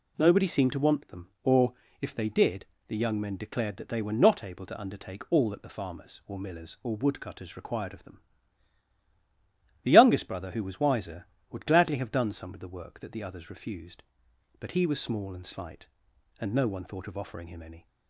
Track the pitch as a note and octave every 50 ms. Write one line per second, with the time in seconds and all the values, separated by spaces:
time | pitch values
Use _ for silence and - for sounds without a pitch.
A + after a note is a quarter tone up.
0 | _ _ _ - D3+ E3+ F3 F#3+ F#3+ - - - C3 B2+ - C#3 C#3 D3+ D3+ C#3+
1 | - _ - F#2 F2 _ _ _ _ C3+ C3 B2+ B2+ A#2+ _ _ _ _ _ _
2 | - C3+ - - G#2+ G#2+ - G#3+ G3+ B2 F2+ G2 - _ _ _ _ _ A2+ G#2+
3 | A#2 A2+ A2 G#2 G#2 G2+ G2 F#2 G#2+ - - - A2+ G#2 G2 - - - A#2+ A#2
4 | G#2 G#2 G#2 A2+ D#3 A3 - - - F#2+ F2+ - F#2+ - - - G2+ G2 G2+ G2
5 | - - F#2+ G2+ - _ F3 D3+ B2 G#2+ G2 F#2+ - F#2 - - G2 F#2 E2+ E2
6 | - - - - _ - G2 F#2+ G2 G2 F2 E2 E2+ E2 - _ _ A#2+ A2 G#2
7 | B2+ C#3+ C#3 - - - - - F#2+ E2+ - - - - A#2+ A2+ G2+ F2+ - -
8 | - - - - _ _ _ _ _ _ _ _ _ _ _ _ _ _ _ _
9 | _ _ _ _ _ _ _ _ _ _ _ _ _ _ _ _ _ B2 C#3+ G#3
10 | C4 B3+ D#3 - - - F#2+ F2+ F#2 F#2 F2 A2+ G2 F#2+ F#2 - D3 D3 C3 A2+
11 | F#2 F2 E2 F2 - _ _ _ _ _ - A2+ - - D#3 E3+ F3 D#3+ D3+ B2
12 | C3 A2 - C3+ A#2+ G#2+ F#2+ - - F#2 F#2 F2 F#2 F2+ F#2 F2+ D#2+ - _ -
13 | - - A2+ A2 G#2 F#2 F2+ F2 D#2+ - F#2 - - A#2+ G2+ E2+ E2 F2 - -
14 | _ _ _ _ _ _ _ _ _ _ _ _ - G2+ - F3+ F3+ D#3 D3 C#3
15 | - - A#2 G#2 G2 G2 F#2 F2+ F2+ - - - F2+ E2 D#2 _ - _ _ _
16 | _ _ _ _ _ _ _ _ A2+ G2 A2 C3+ C3 A2 G2 F#2 F2+ - - F#2
17 | F#2 G#2 F2 G2 G2 - - F2+ E2+ F2 E2+ E2 E2 E2 E2 E2+ _ _ _ _
18 | _